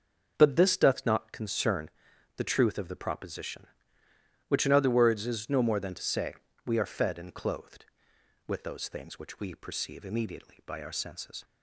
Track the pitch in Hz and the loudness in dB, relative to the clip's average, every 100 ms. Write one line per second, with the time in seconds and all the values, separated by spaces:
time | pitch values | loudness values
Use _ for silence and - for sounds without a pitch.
0 | _ _ _ - 147 131 185 - 143 - | _ _ _ 6 6 8 4 6 4 6
1 | 120 110 _ - 107 - 120 90 78 _ | 2 0 _ -8 -6 0 0 0 -4 _
2 | _ _ _ - 113 - 117 104 87 90 | _ _ _ -8 -2 4 2 2 -8 -6
3 | - - 82 - - - - _ _ _ | -6 -6 -8 -10 -10 -12 -18 _ _ _
4 | _ _ _ _ _ 143 139 143 135 123 | _ _ _ _ _ -2 4 4 4 6
5 | 120 107 113 113 - 139 117 104 95 92 | 4 4 -4 -6 0 0 2 0 -2 -6
6 | - - 82 - _ _ - 113 104 - | -4 -4 -4 -8 _ _ -2 0 -2 0
7 | 104 85 90 - 107 82 - - - _ | -2 -2 -10 -4 -4 -4 -10 -20 -20 _
8 | _ _ _ _ - 98 - 71 - - | _ _ _ _ -6 -6 -4 -8 -8 -10
9 | 69 - - - 98 85 - - - 73 | -10 -12 -14 -8 -8 -8 -10 -8 -8 -10
10 | 95 113 107 85 - - - 78 76 - | -4 -2 -2 -6 -14 -20 -12 -10 -6 -8
11 | 90 - - - - _ | -8 -10 -14 -14 -18 _